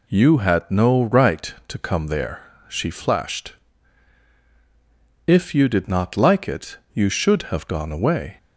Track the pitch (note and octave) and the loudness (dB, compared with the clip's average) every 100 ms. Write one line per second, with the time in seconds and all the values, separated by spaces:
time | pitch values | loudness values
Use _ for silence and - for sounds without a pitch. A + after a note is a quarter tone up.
0 | _ G2 C3+ D#3 G2 E2+ - F#2+ A#2+ B2+ | _ 2 4 4 2 0 0 2 4 2
1 | A#2 B2 B2+ D#2+ - - - - - F2+ | 4 4 4 0 -10 -18 -14 -12 -4 -4
2 | D#2 D2+ B1 - - _ _ - F2 - | -2 -4 -4 -10 -18 _ _ -8 -8 -6
3 | - G2 - - - - _ _ _ _ | -4 -2 -4 -12 -12 -20 _ _ _ _
4 | _ _ _ _ _ _ _ _ _ _ | _ _ _ _ _ _ _ _ _ _
5 | _ _ - F3 - D3 C3+ G#2 F#2+ F#2 | _ _ 2 2 2 0 2 2 0 -2
6 | F2+ - C#3 G3 - C#2+ - - _ - | -2 2 2 2 -2 -10 -12 -20 _ -2
7 | G2+ - - G#3 - E2+ - E2 D#2 D#2 | 0 2 2 0 0 -8 -4 -6 -6 -2
8 | A#2+ D#3+ D2+ - _ | -2 -2 -6 -16 _